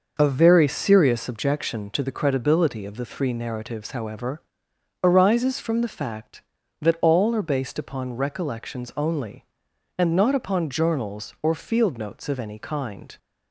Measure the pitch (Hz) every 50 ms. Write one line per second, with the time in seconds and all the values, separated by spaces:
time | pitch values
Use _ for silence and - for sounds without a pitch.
0 | _ _ _ - 151 143 135 127 165 170 180 175 151 139 - - - - 196 196
1 | 160 131 120 113 - - 120 - - 139 147 147 - - - 110 104 101 - -
2 | 131 131 - - 151 143 131 131 113 147 156 170 175 147 - 110 98 101 104 113
3 | 123 - - - 139 127 120 117 120 117 113 110 107 - 120 110 104 - - 123
4 | 113 107 107 104 123 127 147 156 _ _ _ _ _ _ _ _ _ _ _ _
5 | - 180 175 185 180 202 226 240 247 262 254 - - - 226 233 233 226 - -
6 | 147 120 110 110 - _ - - _ _ _ _ _ _ _ _ 143 165 160 -
7 | - 165 160 175 202 226 233 226 180 156 143 131 135 - - - 147 - 139 131
8 | 127 127 120 117 135 143 - - 175 147 117 113 - - - 127 123 - - 139
9 | 147 160 165 151 123 101 - - _ _ _ _ _ _ _ _ _ _ _ -
10 | 180 170 165 180 208 254 277 254 - - 196 180 170 147 131 156 160 170 165 139
11 | 117 101 101 107 - - - _ - 156 165 - - - 220 233 233 185 127 110
12 | 110 104 - _ - - 139 127 113 104 107 107 - - 156 147 135 113 101 101
13 | - 139 - _ _ _ _ _ _ _